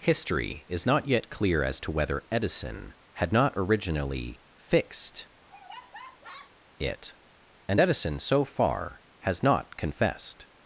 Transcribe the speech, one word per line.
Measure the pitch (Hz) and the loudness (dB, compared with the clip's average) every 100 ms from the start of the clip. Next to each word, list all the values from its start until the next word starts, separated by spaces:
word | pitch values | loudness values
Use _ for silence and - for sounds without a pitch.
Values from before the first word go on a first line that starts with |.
History | - 156 - 80 55 - - | 2 2 2 -2 -2 -8 -6
is | 87 | -2
not | 123 147 127 | 2 2 2
yet | 117 - | 0 0
clear | - 101 80 | 0 2 4
as | 67 67 | 2 -2
to | - | -2
whether | 78 73 71 - | 0 0 -2 -2
Edison | 117 117 - - 104 95 - _ | -2 0 -2 -4 -10 -14 -18 _
had | - 87 | -4 2
not | 110 139 | 4 2
originally | - 92 107 92 76 69 67 60 - - - | 0 2 2 2 -2 -2 -4 -8 -12 -20 -20
"fixed" | - 165 - - - - - - - - 807 960 988 880 1047 - - 1077 - - - - | 0 2 2 -4 -4 -6 -10 -20 -20 -20 -20 -20 -18 -18 -18 -18 -20 -20 -20 -20 -20 -6
it, | 67 - - - - _ - - - | -4 -4 -10 -12 -20 _ -20 -16 0
and | 98 | 4
Edison | 185 156 - 71 | 4 2 0 -2
so | - 139 | 2 2
far | 139 - 98 98 82 - - - | 0 0 0 0 -6 -12 -20 -6
has | - - | -2 2
not | 135 123 - - | 2 2 -2 -6
confessed. | 80 - 107 - - - - _ | -6 0 -2 -2 -8 -8 -16 _